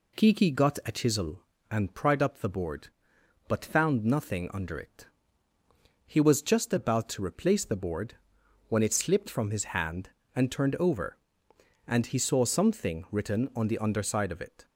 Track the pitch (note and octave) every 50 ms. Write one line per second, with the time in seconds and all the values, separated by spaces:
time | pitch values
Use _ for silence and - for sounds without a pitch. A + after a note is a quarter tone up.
0 | _ _ _ - G#3+ A3 G#3 - G#3 E3+ C3+ B2+ C#3 C#3+ - - - - - -
1 | - A#2+ G#2 G#2 F2+ D#2 E2 - _ _ _ _ _ _ A2+ G#2+ G2+ F2+ _ -
2 | - D3 C#3+ C#3 C#3+ C3+ - - - F#2+ F2+ F#2+ F2+ D#2+ D2 D2 - - _ _
3 | _ _ _ _ _ _ _ _ _ _ A2 - - - - D#3+ D#3+ D#3+ C#3+ A#2
4 | G#2 A2+ C3+ D3+ - - - F2+ F2+ - - G2 F#2+ F2 E2 - - _ _ -
5 | - - _ _ _ _ _ _ _ _ _ _ _ _ _ _ _ _ _ _
6 | _ _ - D#3 D3 D#3 C#3+ C#3+ - - A3 A#3 - - - B2+ - B2 A2+ A2+
7 | A2 - - - F#2+ F2 - - - E3+ G#3 G3+ - - A2+ F#2 F#2+ F2 E2 D#2+
8 | G#2+ A#2 - _ _ _ _ _ _ _ _ _ _ _ A2+ A2+ A2 G#2 - -
9 | - - F3+ G3+ - - - C3 A2 G#2 G#2+ G2+ - - - F#2 E2 D#2+ E2 F#2
10 | F#2+ - _ _ _ _ _ C3 C3 C3 - - C#3 C#3 C3+ - E3+ F3+ D3 G2
11 | C#2 - - _ _ _ _ _ _ _ _ _ _ _ _ _ _ - A#2 A#2+
12 | A#2 - - B2+ - - C#3+ C3 A#2+ A2+ - - G3 A3+ G#3+ - - F#2 E2 E2
13 | E2+ - G2+ G#2 G2+ - G#2 G#2+ B2+ C#3 - A#2+ A2+ G#2 A2+ G#2+ G#2+ G#2+ G#2 G#2+
14 | G2 - - G#2+ G2+ F2+ E2+ - - - _ - - _ _